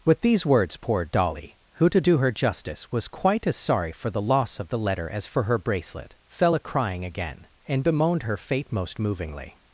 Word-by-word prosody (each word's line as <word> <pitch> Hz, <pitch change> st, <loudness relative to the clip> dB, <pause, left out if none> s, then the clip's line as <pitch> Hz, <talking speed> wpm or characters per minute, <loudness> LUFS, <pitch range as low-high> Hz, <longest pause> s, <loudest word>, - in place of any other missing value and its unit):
With 160 Hz, -1 st, +4 dB
these 225 Hz, -7 st, +3 dB
words 95 Hz, -, +4 dB
poor -, -, -1 dB
Dolly, -, -, -2 dB, 0.2 s
who 165 Hz, -, +5 dB
to 195 Hz, +1 st, +4 dB
do 175 Hz, -4 st, +5 dB
her 130 Hz, 0 st, +3 dB
justice 110 Hz, -, -2 dB
was 115 Hz, -2 st, -2 dB
quite 205 Hz, +4 st, +1 dB
as 175 Hz, -, +1 dB
sorry 85 Hz, -2 st, +1 dB
for 100 Hz, +8 st, -6 dB
the 105 Hz, -2 st, -3 dB
loss 130 Hz, +2 st, +2 dB
of 100 Hz, -, -8 dB
the 120 Hz, -, -3 dB
letter 95 Hz, -7 st, -2 dB
as 105 Hz, -1 st, -2 dB
for 130 Hz, -, -1 dB
her 120 Hz, +2 st, +2 dB
bracelet, 95 Hz, -, -4 dB
fell 170 Hz, -2 st, +3 dB
a 160 Hz, -, +2 dB
crying 100 Hz, -13 st, -3 dB
again, 90 Hz, -, -8 dB, 0.2 s
and 135 Hz, -1 st, -1 dB
bemoaned 160 Hz, +2 st, +2 dB
her 110 Hz, -2 st, -2 dB
fate 135 Hz, +7 st, -4 dB
most 90 Hz, +2 st, -4 dB
movingly. 90 Hz, -10 st, -5 dB
120 Hz, 210 wpm, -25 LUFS, 95-160 Hz, 0.2 s, who